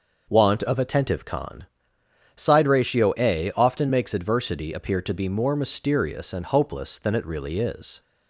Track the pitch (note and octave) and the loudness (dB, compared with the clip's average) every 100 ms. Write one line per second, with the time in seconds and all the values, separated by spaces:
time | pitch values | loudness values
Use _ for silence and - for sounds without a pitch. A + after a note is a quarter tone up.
0 | _ _ _ A2 G2+ G2+ A2+ B2+ B2+ C#3+ | _ _ _ 6 6 4 0 -2 0 0
1 | C3 D#2+ - C#2 C2+ - - _ _ _ | 0 -2 -4 -8 -8 -14 -20 _ _ _
2 | _ _ _ - - D3+ C#3+ C3+ A#2+ B2 | _ _ _ -4 4 4 6 2 2 2
3 | G#2 - A#2+ D#2+ F#2 - B2 - C#3+ C3 | 2 2 0 0 -2 2 2 2 0 0
4 | A#2 G2+ F2 A#2+ - D#2 D#2 F2+ - F#2+ | 0 -4 0 -2 -2 -6 -6 -6 -2 -2
5 | - F2+ F#2+ G2+ B2+ D3 C3+ - C#3+ C#3+ | -2 -4 -2 -2 0 -2 -4 -4 0 0
6 | D2+ - - F#2 F2 C#3+ - C#2 C#2 - | 0 -6 -8 -8 0 0 0 -6 -10 -4
7 | G#2+ G#2+ E2+ D#2 C#2 F2 A2+ - - - | -2 -2 -4 -6 -4 -4 -4 -6 -12 -14
8 | _ _ | _ _